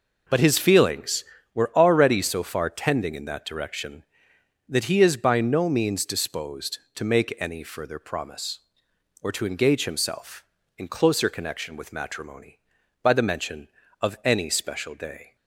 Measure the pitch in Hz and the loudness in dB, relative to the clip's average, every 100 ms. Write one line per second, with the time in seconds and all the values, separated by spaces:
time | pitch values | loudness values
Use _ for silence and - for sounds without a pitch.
0 | _ _ _ 127 151 - - 190 101 71 | _ _ _ 4 4 4 6 6 6 0
1 | - - - - _ 117 113 156 175 160 | -6 -8 -8 -20 _ -2 0 6 6 8
2 | 139 110 - 95 87 95 85 - - 139 | 6 4 0 -4 -2 -2 -2 -2 0 0
3 | 90 76 73 73 - 78 73 - 73 73 | -2 -6 -10 -10 -10 -8 -8 -8 -12 -14
4 | _ _ _ _ _ _ _ 127 120 196 | _ _ _ _ _ _ _ -2 2 6
5 | 185 135 127 120 113 147 175 131 107 98 | 6 6 2 2 2 2 2 2 0 -2
6 | - 98 - 85 73 69 - - _ - | -4 -4 -4 -6 -10 -10 -10 -10 _ -8
7 | 107 117 113 - 87 82 78 - 73 76 | 0 2 0 -6 -8 -8 -12 -14 -12 -12
8 | - 82 71 - - - _ _ _ _ | -8 -8 -8 -10 -10 -12 _ _ _ _
9 | _ _ 104 - 101 90 127 143 - 78 | _ _ -8 -6 -6 0 2 2 -2 -4
10 | - - - - _ _ _ - 92 - | -4 -6 -14 -20 _ _ _ -16 -12 2
11 | 160 151 107 - 85 - - 78 76 80 | 2 2 -2 -4 -8 -8 -10 -12 -12 -10
12 | 71 - 73 69 - _ _ _ _ _ | -10 -10 -14 -16 -20 _ _ _ _ _
13 | 123 120 110 85 - 78 73 _ _ _ | 2 2 2 -4 -6 -10 -16 _ _ _
14 | 104 101 127 110 80 - - 71 - 73 | -6 -2 0 0 0 -4 -4 -10 -12 -12
15 | 80 71 - _ | -14 -14 -20 _